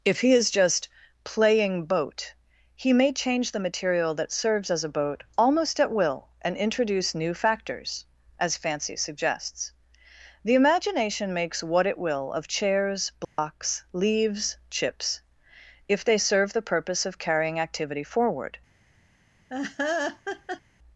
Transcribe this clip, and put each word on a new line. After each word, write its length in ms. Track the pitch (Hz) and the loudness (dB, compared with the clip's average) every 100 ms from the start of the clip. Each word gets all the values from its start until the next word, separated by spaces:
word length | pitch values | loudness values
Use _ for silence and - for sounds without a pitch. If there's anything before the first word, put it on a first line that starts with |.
If 180 | - 185 | 0 2
he 120 | 254 | 6
is 160 | 247 208 | 6 6
just 400 | 202 180 - - - - _ | 6 6 4 -4 -20 -20 _
"playing 640 | - - 214 220 202 180 | -8 2 4 6 2 -2
boat" 480 | 160 185 139 - - _ _ _ _ | 0 0 -2 -6 -12 _ _ _ _
he 180 | - 262 | -2 4
may 220 | 247 269 | 4 4
change 380 | 262 254 247 240 | 2 -2 -2 -2
the 80 | 214 | -4
material 560 | 185 - 185 175 165 | -4 -2 0 0 0
that 160 | 156 156 | -2 -4
serves 400 | - 226 214 190 | -2 0 0 0
as 120 | 165 | -2
a 60 | 156 | -2
boat 340 | 156 143 143 - - | -2 -2 -4 -4 2
almost 420 | 240 311 311 - | 4 4 0 0
at 120 | 247 | 0
will, 380 | 220 165 135 - _ | 2 2 0 -10 _
and 160 | 175 180 | -6 -2
introduce 560 | 214 233 226 190 185 | -2 0 0 0 -2
new 220 | 160 165 | -2 -4
factors 680 | 170 220 220 - 117 - - - _ - - | 0 0 0 -6 -10 -8 -12 -14 _ -20 -4
as 180 | 175 - | -4 -2
fancy 380 | 170 151 - | -4 -4 -6
suggests. 760 | - - 147 160 - - - - _ _ _ - - - _ | -6 -6 -2 -2 -2 -8 -10 -12 _ _ _ -20 -20 -20 _
The 120 | 208 | 2
imagination 800 | 254 285 349 415 359 214 - 196 | 6 6 4 0 -2 -2 -4 -4
makes 260 | 175 170 - | -2 -4 -4
what 240 | 165 175 | 0 2
it 140 | 190 202 | 2 0
will 320 | 170 139 135 | -2 -2 -4
of 180 | 160 - | -6 -6
chairs, 640 | - 202 196 196 196 - _ | -2 0 0 0 -4 -8 _
blocks, 640 | - - 151 _ - - _ | -10 -6 -6 _ -6 -6 _
leaves, 640 | 180 208 220 220 208 - - _ | -2 0 2 0 -2 -6 -8 _
chips, 500 | - 131 - - - _ _ _ - - _ - | -4 -4 -4 -8 -8 _ _ _ -20 -20 _ -4
if 200 | 202 - | -2 2
they 100 | 214 | 2
serve 380 | - 196 196 | 2 2 2
the 160 | 226 220 | -2 -2
purpose 340 | 165 156 180 | -2 -2 -4
of 140 | 190 - | -6 -6
carrying 420 | - 156 160 160 | -2 0 0 -2
activity 440 | 160 - 151 147 | -6 -6 -6 -6
forward. 520 | 147 233 240 147 - - _ _ _ _ _ _ _ _ _ 262 277 - 294 330 294 - - 392 - 359 _ _ - | -4 0 0 -2 -8 -14 _ _ _ _ _ _ _ _ _ -8 -8 -6 -4 -2 -4 -6 -12 -12 -10 -12 _ _ -20